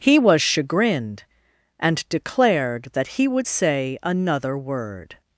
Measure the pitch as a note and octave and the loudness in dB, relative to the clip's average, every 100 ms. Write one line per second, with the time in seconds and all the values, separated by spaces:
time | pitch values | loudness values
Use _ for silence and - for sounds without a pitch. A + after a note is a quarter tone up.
0 | - D4 A3+ D#3+ - - C#3 E3 A#3 D#3 | 6 6 6 4 2 -2 -2 0 0 -2
1 | A2 G2+ _ _ _ _ _ _ E3 D#3+ | -4 -10 _ _ _ _ _ _ -2 -2
2 | - D#3+ - - B3 E3 B2+ A#2+ - C3+ | -2 -6 -4 2 2 2 -2 -6 -6 -6
3 | C3+ - C4+ B3+ B3+ - F3 C#3 C3 C3 | -4 -2 0 0 -4 -2 0 0 -4 -6
4 | F3 F3+ F3+ C#3+ C3 C#3 C3+ C3 A2 F#2+ | -4 -2 0 -2 -4 -6 -6 -6 -6 -10
5 | D#2+ - _ | -16 -20 _